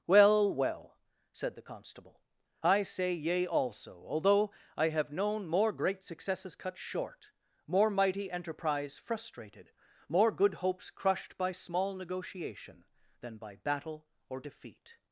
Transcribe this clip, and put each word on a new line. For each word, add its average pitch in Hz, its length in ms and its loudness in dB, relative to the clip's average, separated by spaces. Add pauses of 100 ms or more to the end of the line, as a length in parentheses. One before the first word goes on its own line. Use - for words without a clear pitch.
"Well, 202 460 8
well," 117 440 -2 (340)
said - 240 -4
the - 60 -16
constable, - 600 -14 (420)
"I 196 200 4
say 180 300 -2
yea 175 320 0
also, 113 600 -4
although 202 460 4 (240)
I 160 140 2
have 151 220 0
known 208 340 -2
more 190 260 2
great 170 320 -4
successes - 520 -4
cut - 220 -8
short, - 540 -6 (360)
more 196 220 4
mighty 196 420 2
enterprise 156 680 -2
frustrated, 107 760 -8 (360)
more 196 240 4
good 170 240 2
hopes 180 340 -2
crushed - 480 -2
by 185 140 -2
small 185 440 -2
negotiation 170 920 -8 (340)
than 113 180 -10
by 104 180 -12
battle 147 500 -4 (220)
or 131 120 -6
defeat. - 580 -16 (140)